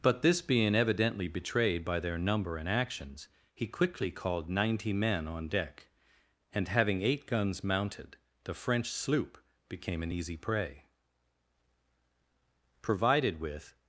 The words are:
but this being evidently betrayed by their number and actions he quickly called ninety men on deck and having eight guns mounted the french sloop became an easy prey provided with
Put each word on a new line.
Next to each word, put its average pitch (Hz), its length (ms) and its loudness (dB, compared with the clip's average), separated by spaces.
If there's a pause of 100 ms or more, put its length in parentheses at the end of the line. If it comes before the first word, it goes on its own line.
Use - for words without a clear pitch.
but 123 220 4
this 175 180 4
being 110 320 4
evidently 110 540 2
betrayed 87 580 0
by 87 140 0
their 85 180 -2
number 90 400 0
and 80 100 -6
actions 92 600 -4 (260)
he 113 140 -4
quickly 175 420 0
called 87 400 -2
ninety 107 440 2
men 98 340 0
on 82 200 -6
deck 82 420 -4 (640)
and 95 160 -2
having 101 360 2
eight 139 240 -2
guns 101 360 0
mounted 95 540 -2 (280)
the 87 100 -6
french 120 340 -2
sloop - 480 -2 (320)
became 87 320 -4
an 82 100 -2
easy 87 280 -4
prey 92 460 -4 (2000)
provided 113 600 2
with 73 320 -6 (140)